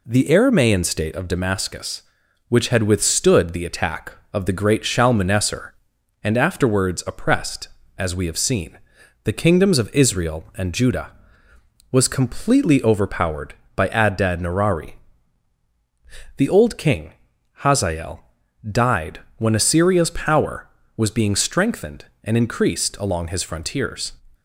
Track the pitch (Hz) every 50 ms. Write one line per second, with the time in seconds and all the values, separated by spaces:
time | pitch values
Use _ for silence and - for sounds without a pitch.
0 | _ 117 113 127 131 - 156 190 240 277 247 170 123 113 104 92 87 - - -
1 | 78 78 - 80 92 87 92 87 90 92 95 95 - - - - - - - -
2 | _ _ _ _ _ _ _ _ _ _ 117 117 - - 127 113 104 104 107 98
3 | - - - - - 185 185 123 85 85 85 87 85 82 - - 92 82 80 -
4 | - - - - _ _ - 101 92 95 92 90 101 104 110 107 - - - -
5 | 120 127 123 104 92 92 101 104 - - - - - - _ _ _ _ _ _
6 | _ _ _ _ - 104 110 120 135 180 - - 147 117 104 101 95 92 87 -
7 | - 90 - - - - 135 95 - - - - - - - _ - _ _ -
8 | 98 90 87 92 92 80 78 - - - 135 101 80 - - - - _ _ _
9 | - _ _ _ _ - - - - 165 175 180 196 202 185 131 107 - - 139
10 | 139 120 98 92 85 80 78 78 - - - - 92 90 87 - 123 127 98 78
11 | 73 - - - - _ _ _ _ _ - - _ _ _ _ _ _ - 131
12 | 123 - - - 131 120 - - - - 247 277 277 170 143 131 - 113 110 98
13 | 101 - - - 90 82 78 73 69 - - _ _ _ _ - 95 - - 113
14 | 110 104 95 90 98 90 87 85 90 87 87 98 101 104 92 78 - - - -
15 | _ - _ _ _ _ _ _ _ _ _ _ _ _ _ _ _ _ _ _
16 | _ - - - - - - - 139 - 170 196 240 226 - - - 160 117 80
17 | 76 - - _ _ _ _ _ _ _ _ - - 143 143 - 104 87 80 80
18 | 80 82 - - _ _ _ _ _ _ _ _ - 107 98 120 120 127 117 87
19 | 80 87 - - - _ _ _ 113 110 110 107 - - - 160 170 185 190 175
20 | 165 165 - - - - 156 147 101 78 62 - - _ _ _ _ _ _ -
21 | 110 104 - 117 110 101 101 - - - - 175 196 233 208 - - 76 71 67
22 | - _ _ _ - 113 110 117 120 - - - 220 170 85 - - - - -
23 | 104 101 90 87 85 82 98 87 - - 85 78 78 - - 143 117 - - -
24 | - - - - _ - - _